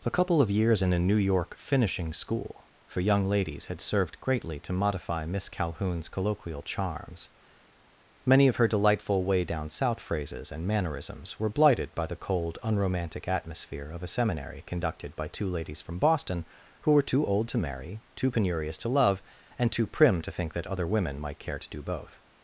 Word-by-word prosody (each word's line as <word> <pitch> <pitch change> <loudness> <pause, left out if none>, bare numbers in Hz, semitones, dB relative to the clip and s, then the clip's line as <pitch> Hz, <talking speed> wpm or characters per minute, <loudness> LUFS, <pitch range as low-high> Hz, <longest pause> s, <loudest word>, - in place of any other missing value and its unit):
A - - -1
couple 180 -4 +4
of 120 - +3
years 110 0 +4
in 90 -1 +3
a 90 - +2
New 100 +4 +3
York 95 -3 +1
"finishing 100 - +1
school" - - -3 0.2
for 90 - -3
young 100 +1 +3
ladies 100 0 -1
had - - -7
served - - +1
greatly 100 - -2
to - - -5
modify 90 -4 -1
Miss 95 +3 -1
Calhoun's 85 0 -3
colloquial 95 -7 -3
charms. - - -5 1.0
Many 135 +2 +8
of 130 - +3
her 120 - +5
delightful 105 -2 +3
"way 90 -1 +2
down 80 -1 -4
south" 120 - +1
phrases 75 -3 -4
and 80 +3 -6
mannerisms 90 -9 -1
were 110 -1 0
blighted 145 +2 +4
by 80 -1 -2
the 85 +1 -8
cold, 85 -3 -2
unromantic 95 -7 -1
atmosphere 80 -5 -3
of 85 +1 -9
a 90 -1 +1
seminary 110 - -2
conducted 85 -3 -5
by 75 -1 -4
two 100 - -3
ladies 80 -4 -4
from 85 +2 -8
Boston 90 - +2 0.3
who 150 - +4
were 145 -1 +7
too 135 +2 +2
old 105 0 +1
to 120 - +1
marry, 70 - -6
too 130 - +1
penurious 85 -9 0
to - - -1
love 120 -8 +4 0.4
and 120 -1 +2
too 115 -1 +1
prim 105 - +5
to - - -5
think 85 -3 -4
that 85 - -4
other 95 -4 -2
women 90 -10 0
might 75 -1 -7
care - - -6
to - - -11
do - - -9
both. - - -8
95 Hz, 190 wpm, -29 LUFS, 85-110 Hz, 1.0 s, Many